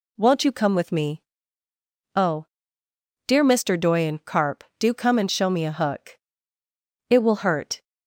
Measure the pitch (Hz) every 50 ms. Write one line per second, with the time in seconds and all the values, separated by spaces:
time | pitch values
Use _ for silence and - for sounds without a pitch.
0 | _ _ _ - 196 240 277 - - 285 240 - 214 202 196 180 170 - 180 160
1 | 151 147 151 - _ _ _ _ _ _ _ _ _ _ _ _ _ _ _ _
2 | _ _ _ 190 190 175 156 156 160 _ _ _ _ _ _ _ _ _ _ _
3 | _ _ _ _ _ - 254 285 302 262 247 240 - - 185 170 175 170 170 170
4 | 165 156 151 156 _ - - 175 151 143 - _ - _ _ _ - 226 240 -
5 | - 247 247 233 196 190 - - 196 185 185 170 160 156 151 156 165 147 139 -
6 | _ - - _ _ _ _ _ _ _ _ _ _ _ _ _ _ _ _ _
7 | _ _ 240 247 220 226 214 - - 190 165 143 - _ - - _ _ _ _
8 | _